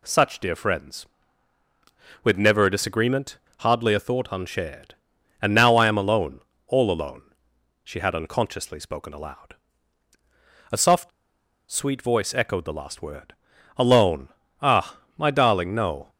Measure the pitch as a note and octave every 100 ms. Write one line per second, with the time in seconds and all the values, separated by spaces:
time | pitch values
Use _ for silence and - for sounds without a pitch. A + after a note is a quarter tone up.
0 | - - C#3 - F#2+ E2 G#2+ D#2+ C#2 -
1 | - _ _ _ _ _ _ _ _ _
2 | - - A#2 F#2+ G#2 G#2+ G2 G2 - A2
3 | A#2+ C3+ C#3 - _ _ A2+ A#2+ A2+ G#2
4 | - B2+ B2 F#2+ F2+ - E2 C#2+ - -
5 | _ _ _ _ G#2 G#2+ A#2+ A#2 A2 G#2
6 | G2 A2 D#2 C2 _ _ _ C3 A2 E2
7 | C#2+ B1+ _ _ _ _ _ _ - F2
8 | F#2 E2 D#2+ - A2 F#2+ - D#2 - -
9 | - D2 D2+ - _ - _ _ _ _
10 | _ _ _ _ _ _ _ - - F3
11 | - _ _ _ _ _ _ - C#3+ C3+
12 | A#2+ A#2 G2 C3 - F#2 D#2+ D2+ C#2+ -
13 | D2+ D2 - _ _ _ _ - B2 B2
14 | G2 D2+ C2+ _ _ _ C#3 A2 - -
15 | _ - D3+ C#3 B2 G2 F2 A2 G2 C#2+
16 | -